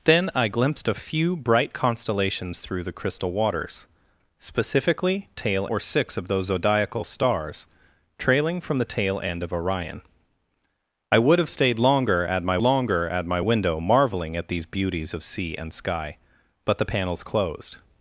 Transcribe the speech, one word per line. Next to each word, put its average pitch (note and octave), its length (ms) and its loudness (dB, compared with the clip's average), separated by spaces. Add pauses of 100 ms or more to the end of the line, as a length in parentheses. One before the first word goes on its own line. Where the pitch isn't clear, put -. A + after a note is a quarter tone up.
Then E3+ 300 4
I B2 140 2
glimpsed A#2+ 400 0
a A2 80 2
few E3 400 -2
bright A#2+ 380 2
constellations G2 840 -2
through F#2 240 -6
the F2 120 -6
crystal F#2 380 -4
waters, F#2+ 540 -2 (540)
specifically F3+ 920 0 (100)
tail G2 300 0
or G#2+ 100 0
six - 380 -2
of F#2 100 -6
those F#2+ 180 0
zodiacal G#2 600 0
stars E2 600 -2 (520)
trailing D3+ 420 2
from C#3+ 180 -2
the A#2+ 140 0
tail G2 300 0
end F2 200 -4
of F2 120 -4
Orion. E2+ 480 -2 (1080)
I G#2+ 80 6
would D3 220 6
have D#3 80 -2
stayed B2 320 0
longer A#2 460 4
at F2+ 180 0
my F#2 160 2
longer A2+ 480 2
at F2 180 -2
my F2+ 140 0
window, F#2+ 400 2
marveling F#2 560 2
at E2+ 100 -4
these E2+ 180 -4
beauties F2 480 -2
of E2 120 -6
sea E2 320 -6
and D#2+ 160 -8
sky, D#2+ 460 -6 (460)
but G#2 140 2
the G#2 80 0
panels F#2 380 -2
closed. - 540 -4 (220)